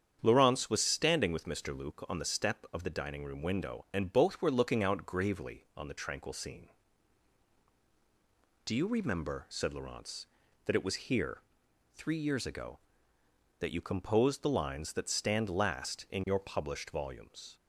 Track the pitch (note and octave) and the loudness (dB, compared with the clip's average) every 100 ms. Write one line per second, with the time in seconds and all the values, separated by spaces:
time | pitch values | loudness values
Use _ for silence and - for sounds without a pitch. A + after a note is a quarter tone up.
0 | _ _ A2+ B2+ C3 B2+ - G#2+ - - | _ _ 6 8 8 6 0 0 2 2
1 | D#3 E3+ G2 D#2+ - E2 - C2+ C#2+ - | 2 4 2 2 -2 -4 -4 -6 -8 -8
2 | - F2+ C#2+ - G#2+ - - - F2 D#2+ | -6 -4 -2 0 0 -2 -8 -6 -4 -4
3 | C#2+ C#2+ C#2+ C#2 E2+ G2 C#2+ A#1+ - G2 | -6 -6 -8 -2 0 0 -2 -8 -4 -4
4 | F#2+ B2+ F3+ - E3+ B2+ B2 A#2+ G2 G2 | 2 4 4 2 0 2 2 4 2 0
5 | - F2+ G2+ F#2 B1+ A1+ _ - D2 - | -2 -2 0 -2 -6 -12 _ -12 -10 -6
6 | - C2+ C2+ C2 - A1+ - _ _ _ | -6 -6 -8 -8 -10 -12 -18 _ _ _
7 | _ _ _ _ _ _ _ _ _ _ | _ _ _ _ _ _ _ _ _ _
8 | _ _ _ _ _ _ - A2+ F#3+ A#3 | _ _ _ _ _ _ -2 0 2 0
9 | F3 F2 D2+ C2+ - - E2 C#2+ C2 A#1+ | 0 0 -2 -4 -6 -2 -2 -2 -8 -10
10 | A1 - - _ _ _ - G#2 F#2+ - | -12 -14 -16 _ _ _ 2 2 2 -4
11 | - B2+ C#2 A1 _ _ _ _ _ - | 0 0 0 -6 _ _ _ _ _ -8
12 | - D#3+ D3 C3+ D#2 C#2+ A#1+ - _ _ | -4 -2 0 0 -2 -6 -10 -12 _ _
13 | _ _ _ _ _ _ E2 D#2+ - G2 | _ _ _ _ _ _ -4 -4 -2 -4
14 | - A2 C3 C#3 D3+ A#2 C#2+ C#2 D#2+ - | 2 6 6 2 0 0 0 -4 -4 -4
15 | - - G#2 G#2+ G#2 F2 G2+ C2 - - | -2 -2 2 0 0 0 0 -2 -8 -10
16 | - G2 F#2+ G2 - - D2 C#2+ - D#2 | -6 -4 0 0 0 -4 -2 -6 -4 -4
17 | C#2 A#1+ G#1+ - - - | -4 -8 -14 -16 -18 -18